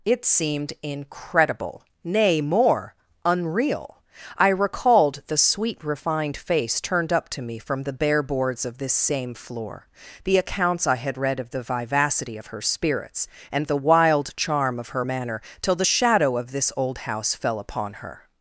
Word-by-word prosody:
It 245 +3 +1
seemed 150 -2 +2
incredible, 150 +3 -1 0.2
nay 180 -3 +3
more, 185 +12 +2 0.3
unreal. 175 - -1 0.3
I 195 - +6
recalled 195 - +3
the 155 - -3
sweet 215 +5 +3
refined 150 0 -3
face 140 -10 -1
turned 175 -2 -1
up 165 - 0
to 140 - -6
me 115 -2 -8
from 135 +4 -5
the 140 0 -5
bare 150 +2 +1
boards 130 -2 -2
of 125 0 -9
this 135 -2 0
same 125 -4 0
floor, 115 -2 -11 0.4
the 190 0 +3
accounts 175 -1 0
I 130 - +4
had 130 +1 -6
read 135 -1 -1
of 120 -2 -8
the 130 -1 -5
vivacity 125 0 0
of 110 - -13
her - - -11
spirits - - -1 0.2
and 145 +2 -2
the 145 - +1
wild 155 -1 +4
charm 135 -5 0
of 120 - -10
her 125 -1 -3
manner 125 -3 -4 0.2
till 185 - +2
the 190 +1 -1
shadow 205 - +4
of 120 +1 -5
this 140 -1 +1
old 130 -1 -2
house 110 0 -2
fell 110 -2 -3
upon 105 0 -7
her. - - -14
145 Hz, 170 wpm, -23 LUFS, 130-170 Hz, 0.4 s, I